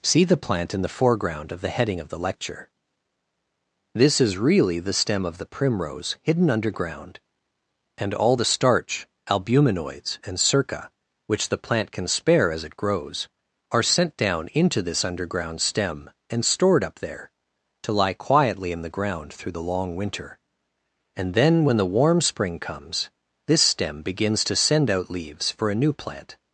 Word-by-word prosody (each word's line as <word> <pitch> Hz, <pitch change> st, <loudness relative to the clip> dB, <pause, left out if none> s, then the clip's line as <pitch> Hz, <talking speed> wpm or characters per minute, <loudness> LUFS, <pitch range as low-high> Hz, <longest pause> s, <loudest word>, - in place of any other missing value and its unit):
(See 160 Hz, -, +6 dB
the 180 Hz, -1 st, +4 dB
plant 85 Hz, +2 st, -4 dB
in 100 Hz, -, -2 dB
the 90 Hz, -, -5 dB
foreground 100 Hz, -12 st, 0 dB
of 85 Hz, +2 st, -10 dB
the 95 Hz, -, -3 dB
heading 105 Hz, -5 st, -1 dB
of 75 Hz, -, -13 dB
the -, -, -10 dB
lecture.) -, -, -7 dB, 1.2 s
This 145 Hz, +6 st, +5 dB
is 105 Hz, -9 st, +2 dB
really 120 Hz, -, +3 dB
the 95 Hz, +3 st, -5 dB
stem 100 Hz, -2 st, +1 dB
of 85 Hz, -1 st, -7 dB
the 100 Hz, -, -10 dB
primrose 95 Hz, -, -3 dB
hidden 165 Hz, +2 st, +3 dB
underground, 95 Hz, -, -4 dB, 0.8 s
and 100 Hz, 0 st, -4 dB
all 125 Hz, +4 st, +3 dB
the 115 Hz, -4 st, 0 dB
starch, -, -, +2 dB, 0.2 s
albuminoids, 100 Hz, -, +1 dB
and 90 Hz, -, -7 dB
circa, 140 Hz, -1 st, +2 dB, 0.4 s
which -, -, -1 dB
the -, -, -1 dB
plant -, -, -2 dB
can 90 Hz, -, -7 dB
spare 165 Hz, -, +4 dB
as 80 Hz, 0 st, -6 dB
it 75 Hz, -, -15 dB
grows, 100 Hz, -3 st, -4 dB, 0.4 s
are -, -, +3 dB
sent 175 Hz, -3 st, +3 dB
down 90 Hz, -7 st, -1 dB
into 155 Hz, -7 st, +2 dB
this 85 Hz, -2 st, -1 dB
underground 90 Hz, -2 st, -6 dB
stem 80 Hz, -10 st, -1 dB, 0.2 s
and 115 Hz, 0 st, -2 dB
stored 185 Hz, -5 st, +4 dB
up -, -, -10 dB
there, -, -, -10 dB, 0.5 s
to -, -, -4 dB
lie 95 Hz, -3 st, +2 dB
quietly 105 Hz, -12 st, +2 dB
in 85 Hz, -1 st, -7 dB
the 85 Hz, -, -9 dB
ground 90 Hz, -6 st, -6 dB
through 95 Hz, -, -10 dB
the 85 Hz, -1 st, -8 dB
long 90 Hz, 0 st, -4 dB
winter, 100 Hz, +1 st, -7 dB, 0.8 s
and 90 Hz, -2 st, -5 dB
then 160 Hz, -, +5 dB
when 120 Hz, -, +4 dB
the 100 Hz, -3 st, +2 dB
warm 150 Hz, -, +3 dB
spring 100 Hz, -, 0 dB
comes -, -, -5 dB, 0.4 s
this -, -, +6 dB
stem 75 Hz, 0 st, +2 dB
begins 105 Hz, +5 st, 0 dB
to 100 Hz, -, -1 dB
send 150 Hz, +5 st, +4 dB
out 95 Hz, -2 st, -1 dB
leaves 80 Hz, -4 st, -4 dB
for 110 Hz, -1 st, -2 dB
a -, -, -2 dB
new 145 Hz, +8 st, +2 dB
plant. -, -, -13 dB
100 Hz, 170 wpm, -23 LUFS, 85-130 Hz, 1.2 s, See